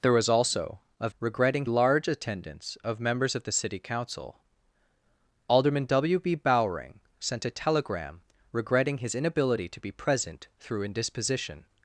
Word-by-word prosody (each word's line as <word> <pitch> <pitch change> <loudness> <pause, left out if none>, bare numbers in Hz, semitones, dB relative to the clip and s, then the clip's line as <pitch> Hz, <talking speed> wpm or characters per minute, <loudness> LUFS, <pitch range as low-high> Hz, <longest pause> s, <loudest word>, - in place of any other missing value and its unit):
There 125 -2 +5
was 115 -1 +5
also 115 -3 +2 0.2
a 115 - -2
regretting 130 +5 +1
large 125 +7 +4
attendance 100 - -5
of 115 0 -4
members 120 +2 +1
of - - -4
the 105 - -5
City 100 -1 0
Council. 120 +4 -7 1.1
Alderman 140 +3 +5
W 155 +8 +3
B 175 -1 0
Bowring 125 -7 +1 0.2
sent - - -3
a - - -2
telegram 90 - -2 0.3
regretting 130 +5 +1
his 120 -2 -4
inability 130 - 0
to - - -14
be 100 - -9
present - - -2
through 105 -3 -5
indisposition. 115 +4 -3
120 Hz, 140 wpm, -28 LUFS, 115-135 Hz, 1.1 s, There